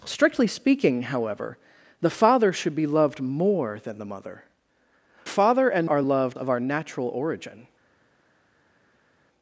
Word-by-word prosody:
Strictly 300 -5 +2
speaking, 210 - +1
however, 120 -5 -6 0.4
the 170 - +3
father 220 +2 +4
should 175 -3 -4
be 155 0 -1
loved 150 -1 +1
more 140 - -1
than 110 -3 -12
the 105 - -11
mother. 100 -1 -14 0.8
Father 245 +6 +3
and 165 -3 0
are 150 -2 +2
loved 135 -2 0
of 130 0 -7
our 125 -1 +1
natural 145 0 -4
origin. - - -7
150 Hz, 130 wpm, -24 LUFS, 125-200 Hz, 0.8 s, father